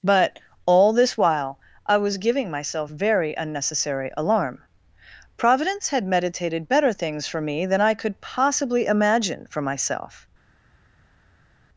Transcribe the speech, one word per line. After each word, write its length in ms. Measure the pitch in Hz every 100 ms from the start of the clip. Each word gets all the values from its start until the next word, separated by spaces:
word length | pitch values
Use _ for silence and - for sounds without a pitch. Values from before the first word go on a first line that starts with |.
But, 360 | 180 196 175 - _ _
all 280 | - 180 208
this 220 | 226 247
while, 440 | - 175 156 135 139 _ -
I 120 | - 208
was 200 | 202 196
giving 320 | 214 262 208
myself 400 | 151 151 165 151
very 480 | 151 208 208 156
unnecessary 760 | - 156 151 139 156 151 135 135 -
alarm. 460 | 160 214 139 - _ _ _ _ - - - -
Providence 520 | 233 262 320 403 -
had 180 | 269 190
meditated 600 | 180 175 - 175 165 160
better 240 | 285 285
things 340 | 202 165 151 -
for 140 | 165
me 260 | 151 147 185
than 140 | 190
I 140 | 214
could 260 | 220 220 202
possibly 680 | - - 277 269 269 247 -
imagine 600 | 208 208 226 196 - -
for 100 | 156
myself. 680 | 139 139 - - - - _ _ _ _ _ _ _ _ _ _ _ _ _ _ _